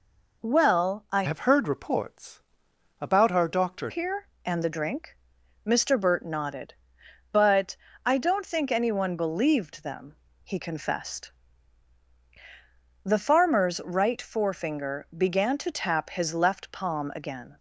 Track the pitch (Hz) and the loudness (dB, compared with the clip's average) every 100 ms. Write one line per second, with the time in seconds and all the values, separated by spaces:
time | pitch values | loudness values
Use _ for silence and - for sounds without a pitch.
0 | _ _ _ _ 220 294 285 175 180 208 | _ _ _ _ 0 4 4 4 2 -2
1 | _ 202 185 156 - 285 185 135 - 269 | _ -2 -2 -2 4 4 2 -4 -2 -4
2 | - _ - - _ _ _ _ _ _ | -4 _ -20 -20 _ _ _ _ _ _
3 | 139 190 226 180 165 185 185 - 117 339 | 2 4 4 4 2 0 -2 -2 -6 -4
4 | 359 403 _ _ - 175 165 160 151 277 | -4 -6 _ _ -4 -2 -2 -2 -4 -4
5 | - _ _ _ _ _ 208 240 - 254 | -10 _ _ _ _ _ 0 0 2 2
6 | 190 175 175 156 147 139 - - _ _ | 2 2 -2 -4 -4 -8 -14 -18 _ _
7 | - - _ 208 208 196 190 - - - | -20 -20 _ 4 6 4 2 -12 -20 -6
8 | 240 269 320 392 359 330 269 233 233 202 | 0 0 2 -2 -2 -2 0 0 0 0
9 | 190 170 165 165 285 285 160 - 147 135 | -2 -2 -2 2 2 2 0 -10 -10 -10
10 | 139 - _ _ - 190 - 156 - - | -14 -20 _ _ -8 -8 -6 -6 -4 -6
11 | - - - _ _ _ _ _ _ _ | -6 -12 -14 _ _ _ _ _ _ _
12 | _ _ _ - - - _ _ _ _ | _ _ _ -20 -20 -20 _ _ _ _
13 | 190 208 - 311 359 233 180 170 - 180 | 0 0 4 4 6 4 2 -2 -4 0
14 | 208 247 - 226 202 185 160 147 139 139 | 0 0 -6 -2 -2 -2 -6 -4 -6 -8
15 | - 165 185 185 214 285 359 - 190 160 | -10 -2 0 2 0 -2 -4 -4 -2 -2
16 | - - 160 165 175 196 - - 190 151 | -2 -4 -2 2 2 0 -12 -6 -4 -4
17 | 147 160 151 131 135 143 | -4 -8 -8 -10 -14 -20